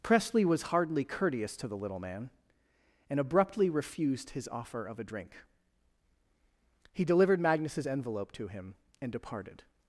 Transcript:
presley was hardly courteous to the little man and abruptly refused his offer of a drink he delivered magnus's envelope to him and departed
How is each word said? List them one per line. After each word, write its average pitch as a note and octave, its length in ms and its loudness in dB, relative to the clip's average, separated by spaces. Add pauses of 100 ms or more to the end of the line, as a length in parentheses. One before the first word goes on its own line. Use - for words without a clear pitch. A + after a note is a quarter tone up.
presley A3 420 4
was E3 180 4
hardly D#3+ 400 2
courteous C3 540 -2
to C3 100 -8
the G#2 100 -4
little G2 220 -4
man F#2+ 300 -8 (800)
and C#3+ 100 0
abruptly F#3+ 500 4
refused D3 600 -2
his C#3 160 -8
offer A#2 380 -6
of A2 140 -10
a A2+ 40 -6
drink G2+ 320 -10 (1600)
he F#3 120 0
delivered F3+ 340 6
magnus's D#3+ 480 0
envelope B2 480 -4
to G#2+ 140 -8
him F#2+ 280 -12 (260)
and B2 100 -6
departed G#2+ 520 -10 (240)